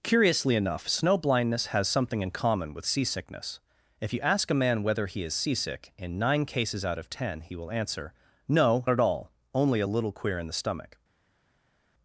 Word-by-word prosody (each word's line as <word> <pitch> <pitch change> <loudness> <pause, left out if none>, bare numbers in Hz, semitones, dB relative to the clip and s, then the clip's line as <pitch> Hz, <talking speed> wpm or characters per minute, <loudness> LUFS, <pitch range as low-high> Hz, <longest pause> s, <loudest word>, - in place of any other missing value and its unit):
Curiously 175 - +5
enough, 100 -3 -2
snow 185 +5 +4
blindness 125 -7 +1
has 100 -2 +1
something 120 -4 +1
in 95 -1 -4
common 95 -9 -1
with - - -11
seasickness. - - -2 0.4
If 110 +2 -6
you 120 - -1
ask 195 0 +2
a 160 - +2
man 125 -5 +2
whether 110 0 0
he 95 0 -6
is 80 -1 -2
seasick, 75 - -1
in 90 0 -9
nine 145 +7 +2
cases 110 -7 -2
out 85 -3 -2
of 80 - -10
ten 80 - -5
he 85 +2 -13
will 85 +2 -10
answer: 110 -2 -4 0.3
"No, 125 -5 +4
at 125 - +3
all 125 - +1 0.2
only 130 -4 +3
a 100 - +1
little 105 +1 -1
queer 100 -3 -3
in 85 - -7
the 80 - -11
stomach." - - -4
115 Hz, 190 wpm, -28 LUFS, 95-130 Hz, 0.4 s, Curiously